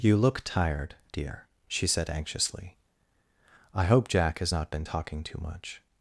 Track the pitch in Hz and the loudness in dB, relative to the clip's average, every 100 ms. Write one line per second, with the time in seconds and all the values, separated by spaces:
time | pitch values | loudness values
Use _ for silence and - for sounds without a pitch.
0 | 110 104 127 - - 98 85 71 71 - | 6 6 4 2 -4 0 0 -2 -8 -12
1 | _ - 73 - _ _ _ - 90 - | _ -8 -8 -12 _ _ _ -4 0 0
2 | 80 78 78 - - - 92 _ _ _ | -2 -4 -6 -4 -6 -6 -16 _ _ _
3 | _ _ _ _ _ - _ 98 90 123 | _ _ _ _ _ -20 _ 0 6 4
4 | 113 95 80 - 87 87 78 76 80 80 | 6 2 2 0 -2 -2 -2 -6 -4 -4
5 | - 76 78 85 82 87 - - _ _ | -4 -8 -8 -8 -8 -10 -14 -16 _ _